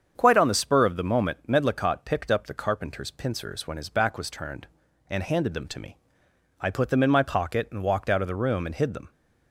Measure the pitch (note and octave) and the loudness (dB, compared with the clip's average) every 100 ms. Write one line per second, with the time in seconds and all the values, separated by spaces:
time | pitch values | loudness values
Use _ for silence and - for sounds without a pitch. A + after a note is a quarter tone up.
0 | _ - A#3+ A3+ D3 G2+ - C#3 A2 F2 | _ 4 6 8 4 2 2 4 4 2
1 | F2+ A#2+ F#2 - - C#3 C3+ - F#2 D2+ | 0 2 0 -2 0 2 2 0 -2 -2
2 | - D3+ - G#2+ - - - G#2 D2+ - | -4 -6 0 -2 -2 -6 -4 -4 -6 -10
3 | C#2 - C3 A#2 G1+ - - D#2+ D2+ G#2+ | -12 -6 -6 -6 -8 -10 -8 -10 -4 0
4 | A2 - E2+ - D2 C#2 - _ _ _ | 0 -2 -10 -10 -10 -10 -16 _ _ _
5 | _ G2 F2+ E3 C3 D#2+ C2 - G1+ - | _ -6 -2 -2 0 -4 -8 -12 -14 -18
6 | _ _ _ _ _ _ F#2+ F#2 B2 C3 | _ _ _ _ _ _ -4 -2 0 2
7 | C3+ C#3 C3 F#2+ F2 A#2 - G#2+ F#2+ F#2+ | 4 4 2 -2 0 -4 -4 -4 0 0
8 | - F#2+ F#2 F#2 B2+ G2 E2 D#2+ D3 E2 | 0 0 0 -2 -2 -2 -4 -2 -4 -4
9 | - _ _ _ _ | -14 _ _ _ _